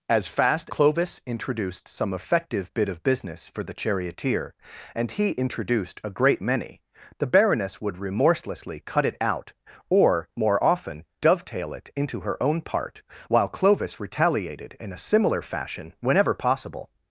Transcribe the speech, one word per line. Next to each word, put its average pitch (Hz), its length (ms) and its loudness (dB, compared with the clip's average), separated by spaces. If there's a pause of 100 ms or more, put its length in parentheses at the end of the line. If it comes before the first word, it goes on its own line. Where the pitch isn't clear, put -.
As 110 180 4
fast 139 440 0
Clovis 151 560 2
introduced 110 640 -4
some 101 260 -2
effective 98 640 -2
bit 107 120 2
of 90 140 -6
business 101 480 -2
for 104 140 -6
the 85 100 -8
charioteer 92 800 -2 (400)
(and 117 160 -2
he 202 220 0
introduced 110 720 -2
a 107 60 -6
great 131 300 2
many), 113 420 -4 (360)
the 135 80 -2
Baroness 147 560 2
would 98 160 -2
remorselessly 98 880 0
cut 143 200 0
it 117 140 -2
out, 107 340 -2 (360)
or 113 460 4
more 107 260 2
often 120 420 0 (160)
dovetail 117 540 0
it - 220 -14
into 139 240 -2
her 98 200 -4
own 151 220 0
part, - 400 -6 (260)
while 110 200 4
Clovis 170 520 0
retaliated 98 800 -2
in 101 120 -8
a 90 100 -6
similar 170 400 4
fashion 80 580 -8
whenever 143 360 2
possible. - 560 -2 (200)